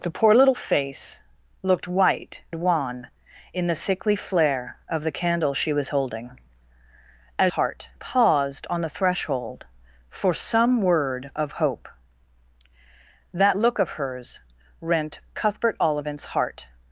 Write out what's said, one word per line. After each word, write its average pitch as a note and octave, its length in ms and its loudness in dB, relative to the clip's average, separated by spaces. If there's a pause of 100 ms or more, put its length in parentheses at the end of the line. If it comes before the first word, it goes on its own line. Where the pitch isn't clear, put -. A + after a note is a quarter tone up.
The F3 60 -4
poor G#3+ 240 4
little C4 220 6
face - 640 -2 (400)
looked F#3 260 2
white F3+ 540 0 (120)
wan D3 540 -2 (440)
in F3+ 140 -2
the F3 80 2
sickly G3+ 400 0
flare C#3+ 640 0 (100)
of D#3+ 140 -2
the D#3 80 -2
candle E3+ 440 -2
she - 180 -2
was C#3+ 160 0
holding, B2 500 -4 (1000)
as F#3 160 2
heart C#3 460 -2
paused D3+ 760 2
on E3+ 120 -2
the D#3+ 80 -2
threshold C3 760 -2 (440)
for - 240 0
some A#3 500 2
word C#3 540 0
of D3+ 160 -2
hope. - 360 -2 (1400)
That F#3 240 2
look A#3 220 2
of F#3 120 0
hers B2+ 500 -6 (400)
rent D#3+ 400 -2 (140)
Cuthbert A3 440 -2
Ollivant's D3 460 -2
heart. - 420 -4 (240)